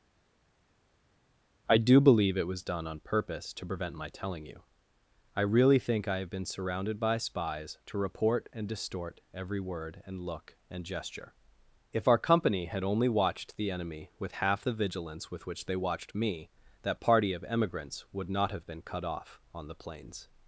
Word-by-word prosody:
I 110 - +8
do 125 +4 +9
believe 110 -9 +7
it 95 - +1
was 90 0 -5
done 85 -2 -4
on 80 -1 -8
purpose 110 +5 -2
to - - -9
prevent - - -5
my - - -7
telling 90 -5 -7
you. - - -16 0.7
I - - -1
really 125 +6 +7
think 110 -4 -1
I 95 -2 0
have 95 -2 -6
been 95 0 -5
surrounded 95 +4 -4
by 115 0 +2
spies 75 -8 -5
to - - -6
report 110 +4 0
and 110 -3 -6
distort 95 -5 -6
every 95 +2 -5
word 85 -4 -7
and 95 -1 -8
look 85 -3 -9
and 90 -1 -8
gesture. 85 -1 -8 0.6
If 115 - -2
our 120 -2 +8
company 110 - +4
had 95 +3 -4
only 110 +6 +3
watched 110 -3 0
the 105 -2 -2
enemy 85 -4 -8
with - - -5
half 100 +1 +1
the 125 - -1
vigilance 90 -7 -4
with - - -10
which - - -7
they 95 0 -2
watched 90 -2 -3
me, 100 -7 -2 0.3
that - - -2
party 110 -4 +5
of 85 - -6
emigrants 115 -5 -2
would 95 -1 -6
not 100 0 +1
have 85 - -8
been 80 0 -11
cut - - -7
off - - -7
on 85 -3 -11
the 80 - -11
plains." - - -13
95 Hz, 180 wpm, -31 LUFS, 85-110 Hz, 0.7 s, do